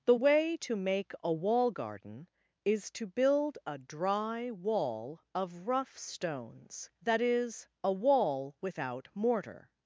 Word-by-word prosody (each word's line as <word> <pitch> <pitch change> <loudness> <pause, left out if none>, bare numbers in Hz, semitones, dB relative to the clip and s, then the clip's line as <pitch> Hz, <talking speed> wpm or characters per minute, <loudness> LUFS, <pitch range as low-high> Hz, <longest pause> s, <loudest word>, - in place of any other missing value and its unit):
The 245 - +9
way 300 +6 +5
to 230 -4 -2
make 190 0 -1
a 165 - +1
wall 230 +9 +3
garden 110 - -10 0.4
is 205 -1 +1
to 225 - -6
build 275 +8 +3
a 145 - -5
dry 205 - -2
wall 175 - -2
of 180 0 -4
rough 260 +1 0
stones 130 - -7
that 225 +2 +3
is, 240 -1 +1 0.2
a 195 - +3
wall 150 - +3
without 130 -9 -5
mortar. 225 -1 -1
200 Hz, 135 wpm, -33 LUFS, 160-240 Hz, 0.4 s, The